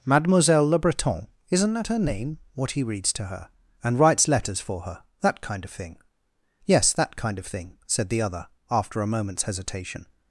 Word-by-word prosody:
Mademoiselle 155 +1 +5
Le 170 +3 +3
Breton 150 - -1 0.2
isn't 200 +4 +3
that 225 -2 -3
her 225 +1 -1
name? 150 - -3
What 135 -1 -4
he 140 - -2
reads 105 -4 -1
to 110 - -7
her, 95 -2 -12 0.3
and 120 +2 0
writes 155 +1 +7
letters 105 -9 0
for - - -8
her - - -12 0.2
that - - +1
kind 100 -3 -8
of 95 - -13
thing?" 90 -3 -13 0.7
"Yes - - +6
that - - -1
kind 110 -3 -5
of 95 - -10
thing," 95 -1 -11
said 110 -6 0
the 115 +1 -1
other, 90 -6 -5 0.2
after 110 - -1
a 105 - -2
moment's 105 -5 -2
hesitation. 95 -3 -8
115 Hz, 190 wpm, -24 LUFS, 95-155 Hz, 0.7 s, writes